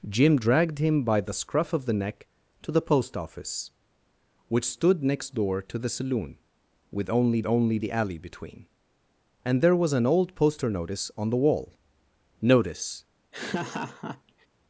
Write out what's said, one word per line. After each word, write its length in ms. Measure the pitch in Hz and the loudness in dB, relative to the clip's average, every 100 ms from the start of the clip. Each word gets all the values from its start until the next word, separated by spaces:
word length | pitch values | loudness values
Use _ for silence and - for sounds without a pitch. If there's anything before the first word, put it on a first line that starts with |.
| - | -4
Jim 300 | 104 151 143 | 2 4 4
dragged 420 | 110 135 170 143 | 4 2 2 0
him 240 | 156 156 | 0 2
by 180 | 117 107 | 2 0
the 120 | 101 | 0
scruff 400 | - - 147 - | -8 -2 -2 0
of 120 | 156 | -2
the 80 | 127 | 0
neck 340 | 107 98 - - _ _ _ | -2 -2 -6 -20 _ _ _
to 80 | - | -2
the 100 | 156 | -2
post 340 | - 143 - | 2 0 0
office, 540 | 95 82 - - - - _ _ _ _ _ _ _ _ | -6 -8 -10 -10 -10 -12 _ _ _ _ _ _ _ _
which 180 | 120 | -2
stood 380 | - - 170 180 | -2 0 2 2
next 320 | 139 139 - | 0 -2 -4
door 260 | 113 98 95 | -2 -2 -2
to 160 | - 117 | -4 -6
the 120 | 117 | -6
saloon, 480 | - 131 123 73 - _ _ _ _ _ | -4 -4 -4 -4 -12 _ _ _ _ _
with 180 | 101 98 | -6 0
only 320 | 117 123 117 104 | 2 2 2 0
only 340 | 120 113 110 | 2 2 0
the 120 | 107 | -2
alley 280 | 113 104 82 | -2 -2 -6
between, 500 | 87 - - - 95 _ _ _ _ _ _ _ | -12 -14 -14 -16 -20 _ _ _ _ _ _ _
and 180 | 123 131 | -2 4
there 140 | 165 180 | 4 4
was 160 | 170 | 2
an 120 | 139 120 | 2 4
old 300 | 175 180 - | 2 0 2
poster 340 | 151 - 120 | 2 2 -2
notice 400 | 95 85 98 - - | -2 -4 -6 -8 -4
on 120 | 107 | -2
the 60 | 123 | 2
wall: 400 | 147 98 - _ _ _ _ _ _ _ | 2 2 -4 _ _ _ _ _ _ _
"NOTICE. 640 | 113 127 101 80 - - _ _ _ - - 175 - 165 131 - - - _ _ _ _ | 4 4 4 -6 -10 -12 _ _ _ -12 -6 -6 -6 -8 -10 -10 -14 -14 _ _ _ _